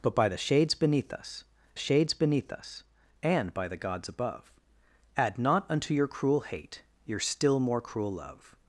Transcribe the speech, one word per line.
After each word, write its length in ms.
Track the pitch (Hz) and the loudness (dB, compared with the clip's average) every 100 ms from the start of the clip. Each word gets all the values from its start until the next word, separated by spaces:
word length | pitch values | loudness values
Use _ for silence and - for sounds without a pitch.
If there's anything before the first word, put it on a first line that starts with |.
But 140 | 123 | 2
by 140 | - 107 | 4 2
the 80 | 90 | 0
shades 380 | - 135 160 | 2 2 4
beneath 380 | - 151 147 - | 2 2 2 -2
us 300 | - - - - _ _ - | -12 -12 -16 -18 _ _ -12
shades 380 | - 143 160 | 2 2 4
beneath 380 | - 151 147 - | 2 2 2 -2
us, 300 | - - - _ _ _ _ | -12 -14 -20 _ _ _ _
and 320 | 156 175 92 | -2 0 -2
by 140 | 95 90 | -4 -6
the 80 | 87 | -4
gods 320 | 95 90 90 | -6 -6 -8
above, 440 | 90 120 64 - _ _ _ _ _ _ - | -6 -6 -6 -18 _ _ _ _ _ _ 0
Add 220 | 120 101 | 0 2
not 280 | 127 180 - | 2 2 2
unto 260 | 151 - | -2 0
your 140 | 147 139 | 0 0
cruel 340 | - 139 143 | 0 0 0
hate 400 | - 85 - - _ _ | -2 -10 -10 -20 _ _
your 160 | - 104 | -8 -4
still 400 | - - 143 135 | -4 2 2 4
more 220 | 123 120 | 2 -2
cruel 300 | - 113 104 | -4 -6 -4
love. 440 | 92 71 67 - _ | -6 -10 -16 -20 _